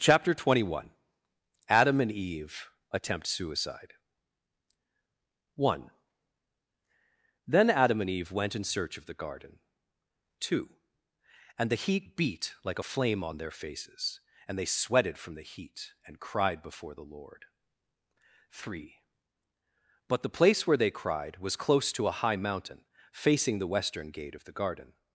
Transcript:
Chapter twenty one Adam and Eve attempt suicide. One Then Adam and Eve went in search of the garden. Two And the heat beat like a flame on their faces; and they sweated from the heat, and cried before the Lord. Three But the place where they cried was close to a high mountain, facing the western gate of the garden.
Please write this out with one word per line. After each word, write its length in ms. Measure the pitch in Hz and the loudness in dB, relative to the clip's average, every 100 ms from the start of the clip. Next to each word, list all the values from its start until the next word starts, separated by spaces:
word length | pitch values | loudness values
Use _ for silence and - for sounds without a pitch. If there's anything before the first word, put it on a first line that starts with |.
Chapter 320 | - 156 - | 8 6 6
twenty 380 | 165 - 127 98 | 0 4 4 4
one 180 | 76 - _ _ _ _ _ _ _ - | -4 -8 _ _ _ _ _ _ _ 4
Adam 320 | 110 135 135 | 6 8 4
and 100 | 113 | 0
Eve 600 | 104 92 80 76 - - _ _ | -2 -4 -6 -8 -14 -16 _ _
attempt 380 | 98 - 87 - | -6 -2 -4 -4
suicide. 680 | - 85 73 76 - - - _ _ _ _ _ _ _ _ _ _ _ _ _ _ _ | -6 -4 -6 -6 -10 -18 -20 _ _ _ _ _ _ _ _ _ _ _ _ _ _ _
One 380 | - 135 76 62 _ _ _ _ _ _ _ _ _ _ _ _ _ _ _ | 0 0 0 -6 _ _ _ _ _ _ _ _ _ _ _ _ _ _ _
Then 240 | - 160 226 | 2 4 6
Adam 320 | 156 127 110 | 6 4 4
and 80 | 95 | 0
Eve 220 | 92 85 | -2 -2
went 240 | 95 101 | -2 -2
in 80 | 113 | -2
search 340 | 98 101 82 - | -4 -4 -4 -8
of 80 | |
the 80 | - | -14
garden. 460 | 80 78 67 - - _ _ _ _ _ _ _ _ | -10 -8 -10 -16 -20 _ _ _ _ _ _ _ _
Two 300 | - 156 - _ _ _ _ _ _ - - | -4 -2 -4 _ _ _ _ _ _ -20 -18
And 140 | - 117 | -4 0
the 140 | 113 | 0
heat 340 | - 196 190 - | 2 0 -2 -2
beat 380 | 151 82 - - | -2 -2 -10 -8
like 160 | 98 90 | -6 -6
a 40 | |
flame 440 | - - 123 104 | -6 0 0 0
on 140 | 82 78 | -4 -6
their 120 | 80 | -10
faces; 720 | - 78 71 - - - - _ _ - | -8 -10 -10 -14 -10 -10 -10 _ _ -8
and 100 | 95 | -4
they 80 | |
sweated 520 | 90 - - 123 95 76 | -2 -4 4 4 2 -6
from 180 | - | -14
the 80 | 78 | -14
heat, 520 | 80 - 85 - - _ - | -14 -14 -14 -14 -16 _ -20
and 140 | 73 | -16
cried 420 | - 107 98 82 | -6 0 0 0
before 320 | 78 - 80 | -12 -14 -14
the 160 | 73 73 | -14 -16
Lord. 360 | 73 69 - - _ _ _ _ _ _ _ _ _ _ | -16 -18 -20 -20 _ _ _ _ _ _ _ _ _ _
Three 480 | - - 87 76 _ _ _ _ _ _ _ _ _ _ _ _ | -14 -10 -10 -12 _ _ _ _ _ _ _ _ _ _ _ _
But 140 | 123 | -2
the 160 | 120 - | -2 6
place 300 | 180 214 - | 6 6 2
where 100 | 143 | 4
they 140 | 110 | 4
cried 460 | - - 76 76 90 | 2 -4 -4 -6 -8
was 180 | 95 - | -8 -4
close 360 | - 139 - | 4 4 4
to 120 | - 101 | 0 0
a 160 | - | 2
high 160 | 117 101 | 0 0
mountain, 480 | 104 95 - - _ _ - | -2 -4 -8 -18 _ _ -20
facing 480 | - 147 147 - 104 | -2 2 2 2 -2
the 160 | 90 | 0
western 380 | 98 - 87 78 | -2 -2 -8 -10
gate 240 | 78 73 | -10 -12
of 100 | 76 | -12
the 80 | - | -16
garden. 400 | 78 101 76 73 _ _ | -6 -6 -6 -14 _ _